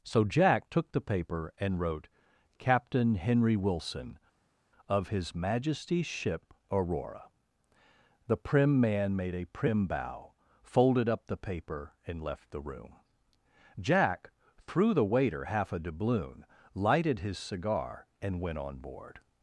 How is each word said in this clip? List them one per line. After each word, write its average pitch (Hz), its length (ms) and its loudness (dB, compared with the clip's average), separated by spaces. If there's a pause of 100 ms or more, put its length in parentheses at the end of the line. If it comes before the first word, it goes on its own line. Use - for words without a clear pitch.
So 113 200 2
Jack 143 460 4
took - 220 -2
the 113 100 0
paper 85 580 -4
and 95 200 0
wrote 82 280 -2 (500)
Captain 123 580 2
Henry 113 400 4
Wilson, 98 640 -2 (680)
of 98 220 0
his 92 260 -4
Majesty's 127 720 -2
ship - 460 -6 (180)
Aurora. 85 580 -2 (1000)
The 113 80 2
prim 139 460 4
man 101 340 2
made 90 180 -2
a 90 120 -4
prim 107 400 0
bow, 65 480 -8 (280)
folded 127 460 4
up 113 180 -2
the 95 120 -6
paper, 78 560 -10 (120)
and 82 160 -8
left 73 280 -10
the 76 100 -10
room. 67 360 -12 (840)
Jack 117 500 0 (380)
threw 220 240 2
the 147 120 4
waiter 98 420 0
half 101 260 -4
a 90 80 -4
doubloon, 82 640 -4 (300)
lighted 123 460 0
his 95 180 -6
cigar, 85 680 -6 (140)
and 92 220 -4
went 82 160 -4
on 69 200 -8
board. 67 420 -14 (240)